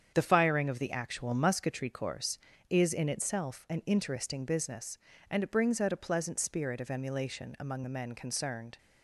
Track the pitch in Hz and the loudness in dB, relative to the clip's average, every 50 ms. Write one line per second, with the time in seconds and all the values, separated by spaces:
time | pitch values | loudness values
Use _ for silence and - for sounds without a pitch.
0 | _ _ _ 170 151 - 190 170 165 160 151 147 143 143 127 123 139 - - 123 | _ _ _ 2 6 8 6 8 8 6 4 2 2 0 0 -2 -2 -2 -2 -4
1 | 120 - - - 127 120 120 127 147 185 190 - - - - - - - _ - | -4 -6 -8 -6 -2 0 2 4 4 4 4 4 -2 -4 -2 -2 -6 -6 _ -4
2 | 107 87 65 - - - - - - - - _ _ _ - 180 175 165 - - | -4 -4 -4 -4 -4 -6 -6 -6 -12 -20 -20 _ _ _ 4 4 4 4 2 0
3 | 156 147 - - - - - 196 165 131 - - - - 170 160 - - 208 202 | 0 0 0 -2 -2 -2 -2 -2 -2 -4 -8 -10 -8 -6 -6 -4 0 2 2 2
4 | - - 135 120 - - 143 135 131 - 160 160 156 - 120 - - - - _ | 2 0 -4 -4 -4 -6 -6 -6 -2 0 0 0 0 -4 -8 -10 -10 -12 -12 _
5 | _ - - - - _ - 202 196 - - 226 226 240 233 220 208 196 180 - | _ -20 -20 -20 -10 _ 0 0 0 2 2 4 4 4 4 4 2 2 0 -2
6 | - - 175 170 165 170 165 - - - - 170 147 131 123 123 123 - 135 127 | 0 0 0 0 0 -2 -2 -4 -4 -2 -2 -2 -2 -2 -2 -4 -4 -4 -4 -4
7 | 131 135 135 135 135 127 - - 127 123 123 - - 139 131 131 131 127 135 131 | -2 -2 -2 -2 -2 -2 -4 -8 -10 -12 -10 -8 -6 -4 -4 -4 -4 -4 -4 -4
8 | 123 120 120 - - 127 - - 151 139 120 113 113 117 - - _ _ _ _ | -6 -6 -8 -8 -8 -6 -4 -2 -2 -2 -4 -6 -8 -12 -16 -18 _ _ _ _